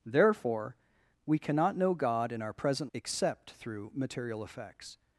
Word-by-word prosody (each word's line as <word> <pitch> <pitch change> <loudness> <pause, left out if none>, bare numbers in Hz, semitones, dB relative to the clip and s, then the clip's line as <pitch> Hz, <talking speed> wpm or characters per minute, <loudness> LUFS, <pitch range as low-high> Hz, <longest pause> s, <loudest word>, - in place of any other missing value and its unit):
Therefore 120 - +4 0.5
we 155 +1 +4
cannot 155 +5 +2
know 185 0 +4
God 115 -8 0
in 115 -1 -5
our 110 -1 -5
present 140 +1 -1
except - - -2
through 110 -2 -10
material 125 -5 -5
effects. - - -13
125 Hz, 140 wpm, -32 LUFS, 110-155 Hz, 0.5 s, Therefore